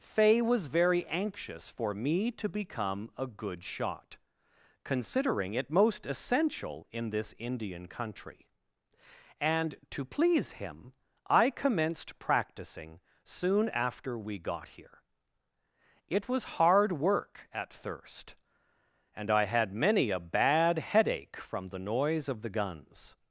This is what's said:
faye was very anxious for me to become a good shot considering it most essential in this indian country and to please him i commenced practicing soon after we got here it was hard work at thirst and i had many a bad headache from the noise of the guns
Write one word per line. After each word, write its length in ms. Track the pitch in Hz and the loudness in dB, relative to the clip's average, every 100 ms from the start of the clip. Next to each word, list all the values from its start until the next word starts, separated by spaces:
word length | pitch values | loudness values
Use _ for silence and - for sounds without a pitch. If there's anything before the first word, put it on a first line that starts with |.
faye 400 | - - 214 233 | -2 4 6 6
was 240 | 233 240 | 4 0
very 400 | 151 156 175 175 | 2 2 4 2
anxious 640 | - 160 208 - - 82 - | 0 -4 -4 -6 -10 -10 -12
for 240 | - 110 | -4 -2
me 380 | 101 127 170 226 | 0 0 2 0
to 180 | - 202 | -2 -4
become 600 | 196 196 - 98 98 110 - | -4 -6 -2 -2 -2 -6 -8
a 100 | 131 | -8
good 360 | 104 104 90 | -6 -6 -6
shot 540 | - - 110 82 _ - _ _ _ _ _ _ | -8 -4 -4 -4 _ -20 _ _ _ _ _ _
considering 720 | - 131 117 254 269 120 92 | -2 -2 0 0 0 0 0
it 160 | 113 135 | -2 2
most 380 | 165 220 - - | 4 4 2 -6
essential 800 | 135 - 277 320 - 82 76 - | -6 0 2 2 -2 -8 -8 -8
in 200 | 117 117 | -6 -2
this 240 | 107 107 - | -2 -4 -8
indian 500 | 120 123 104 87 90 | -6 -4 -4 -6 -10
country 600 | - 113 101 - - _ _ _ _ _ _ - - - _ | -6 -6 -6 -14 -16 _ _ _ _ _ _ -20 -20 -20 _
and 360 | 151 160 160 - - | 0 2 0 -4 -10
to 120 | - | -8
please 500 | 131 - 349 330 147 | -4 2 4 4 0
him 400 | - 92 78 120 _ _ _ - | -6 -8 -8 -16 _ _ _ 2
i 240 | 160 247 | 4 4
commenced 680 | - 277 190 156 165 - - | 2 0 2 0 -2 -10 -10
practicing 840 | - 131 - - 90 - 80 82 _ _ | 2 2 2 -10 -12 -10 -12 -16 _ _
soon 460 | - - 180 202 226 | -12 -4 0 2 0
after 480 | 120 123 - 131 120 | 0 -2 -2 -6 -4
we 220 | 104 101 | -4 -4
got 300 | 90 85 - | -4 -6 -8
here 320 | - - - _ _ _ _ _ _ _ _ _ _ _ | -18 -20 -20 _ _ _ _ _ _ _ _ _ _ _
it 180 | 196 - | -2 0
was 300 | 254 - - | -2 -2 4
hard 340 | 170 196 208 | 6 8 4
work 540 | 156 160 202 - - - | 2 2 2 -2 -20 -10
at 180 | 107 98 | -8 -8
thirst 640 | - 107 80 - - - - _ _ _ _ _ _ _ | -8 -8 -8 -10 -14 -16 -20 _ _ _ _ _ _ _
and 140 | - 104 | -8 4
i 160 | 107 | 4
had 260 | 101 117 107 | 4 2 0
many 380 | 101 160 220 120 | 2 2 4 2
a 100 | 92 | 0
bad 600 | 85 104 127 156 170 165 | 0 2 4 4 4 0
headache 580 | - 208 175 80 - - | 2 2 4 -2 -6 -16
from 300 | - 104 92 | -6 -6 -4
the 120 | 92 | -6
noise 480 | 95 117 147 160 143 | -2 0 0 0 -2
of 140 | 113 | -4
the 80 | 107 | -2
guns 680 | 101 101 80 - - - - _ | 0 -2 -4 -14 -14 -14 -16 _